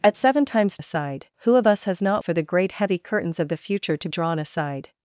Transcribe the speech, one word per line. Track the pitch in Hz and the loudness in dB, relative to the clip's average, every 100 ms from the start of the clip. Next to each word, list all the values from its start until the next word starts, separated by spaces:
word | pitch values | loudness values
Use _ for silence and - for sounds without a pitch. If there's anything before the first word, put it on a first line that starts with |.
At | 208 - | 4 4
"seven | 262 277 277 | 2 4 2
times | 220 202 - | 2 0 -2
aside," | - 160 143 139 - _ | -6 -4 -6 -8 -14 _
who | 233 | 2
of | 254 220 | 4 4
us | 208 | 2
has | - 180 | 0 -2
not | 196 202 | 0 0
for | - | 0
the | 165 | -2
great | 156 180 185 | 0 0 0
heavy | - 202 175 | -2 -2 -2
curtains | - 214 170 160 | -2 -4 -2 -4
of | 151 | -4
the | 160 | -4
future | - 202 - 151 | -4 -4 -2 -4
to | 165 | -4
drawn | 175 165 165 | -4 -2 -2
aside? | 151 - 147 139 - _ _ | -4 -4 -4 -8 -12 _ _